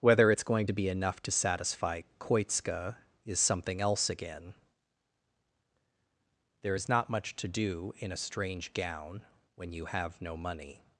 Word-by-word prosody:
Whether 115 -3 +10
it's 105 - +4
going 110 -3 +2
to 105 - 0
be 95 -1 0
enough 95 0 -1
to - - -5
satisfy - - +1 0.2
Koitska - - 0 0.3
is - - -2
something 95 +2 +3
else 100 0 +3
again." - - -8 2.1
There 100 -2 -1
is 95 - -2
not 120 -2 +3
much 110 -1 -3
to - - -4
do 95 0 -3
in 100 - -7
a 90 - -7
strange 95 -1 -4
gown 80 -3 -6 0.3
when 90 -1 -11
you 85 -1 -8
have 85 -2 -4
no 85 -2 -7
money. 80 -5 -9
95 Hz, 155 wpm, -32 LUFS, 85-105 Hz, 2.1 s, Whether